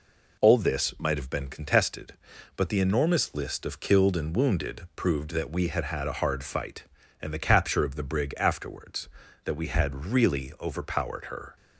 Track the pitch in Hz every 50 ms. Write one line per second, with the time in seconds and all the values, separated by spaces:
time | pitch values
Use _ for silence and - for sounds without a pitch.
0 | _ _ _ _ _ _ _ _ - 107 123 120 90 73 67 69 - - - -
1 | 80 78 78 73 67 67 78 73 69 67 - - 76 - 117 113 - - - 57
2 | 53 - - _ _ - - - - - _ - 92 80 107 95 95 95 101 117
3 | 147 170 175 147 - - - 73 69 64 - - - 73 - - - - 101 98
4 | 95 98 90 82 76 78 82 107 143 135 101 82 - 58 58 - 90 - _ -
5 | - 92 80 73 71 76 82 80 78 - - 90 90 82 - 90 73 - 80 76
6 | 71 73 - - - 73 67 67 69 - - 67 55 50 - - - _ - _
7 | _ _ _ _ - 78 78 78 - - 113 92 - - - 85 76 71 67 76
8 | 71 67 78 76 71 69 - - 98 87 82 - - 62 50 50 - - - -
9 | - - - - - - - _ _ 80 78 76 82 76 - 76 73 71 67 67
10 | 73 92 120 127 117 92 71 69 67 67 - _ 76 82 71 85 73 - - 69
11 | 64 58 - - - - - - - - - _ _ _ _